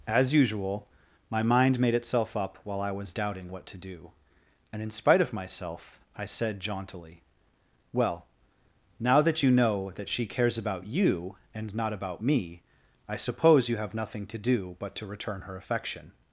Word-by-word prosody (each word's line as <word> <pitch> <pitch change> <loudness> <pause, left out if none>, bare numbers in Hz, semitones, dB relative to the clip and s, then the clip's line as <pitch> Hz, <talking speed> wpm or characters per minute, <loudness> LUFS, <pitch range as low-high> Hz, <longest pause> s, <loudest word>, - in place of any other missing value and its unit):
As 130 +5 +3
usual, 105 -7 +2 0.4
my 110 0 0
mind 125 +2 +5
made 120 -1 +4
itself 120 -2 0
up 95 -2 -3
while 100 -1 -5
I 100 0 -2
was 100 -2 -7
doubting 100 -4 -4
what 95 0 -11
to - - -10
do, 90 -3 -13 0.6
and 110 - -6
in 110 0 -6
spite 110 0 +6
of - - -1
myself - - -7 0.2
I - - -5
said 110 -4 -2
jauntily, 95 -4 -8 0.7
"Well, - - 0 0.7
now 125 +5 +6
that 160 -1 +2
you 135 - +6
know 110 -6 +3
that 100 +2 -9
she 120 - 0
cares 120 +2 +1
about 95 -4 -4
you 105 - 0 0.2
and 110 -1 -8
not 110 -1 -1
about 95 -1 -7
me, 95 - 0 0.5
I - - -4
suppose 130 +1 +6
you 120 - +1
have 105 -1 -5
nothing 110 -2 -6
to 110 +3 -8
do 100 -6 0
but 100 - -8
to 110 - -5
return 105 0 -7
her 95 +1 -11
affection?" 95 - -5
105 Hz, 175 wpm, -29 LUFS, 95-120 Hz, 0.7 s, spite